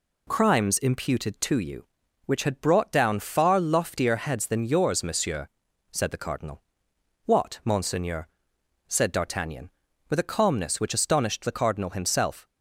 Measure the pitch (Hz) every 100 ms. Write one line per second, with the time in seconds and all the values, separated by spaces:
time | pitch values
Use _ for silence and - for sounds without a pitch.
0 | _ _ - - 220 143 104 - 131 127
1 | - 123 110 - - 139 78 64 - _
2 | _ _ - 135 147 135 151 165 - 147
3 | 117 104 - - 165 190 165 165 165 -
4 | 123 113 147 120 - 113 113 160 170 90
5 | 85 - - 76 69 _ _ _ _ -
6 | 87 - 85 67 78 73 _ _ _ _
7 | _ _ - 214 - - 117 104 90 95
8 | 87 82 80 _ _ _ _ _ _ -
9 | 107 92 85 95 82 67 82 _ _ _
10 | _ 151 - - 214 123 80 - 110 -
11 | - 156 110 - - - 117 101 92 95
12 | 90 - 95 - _ _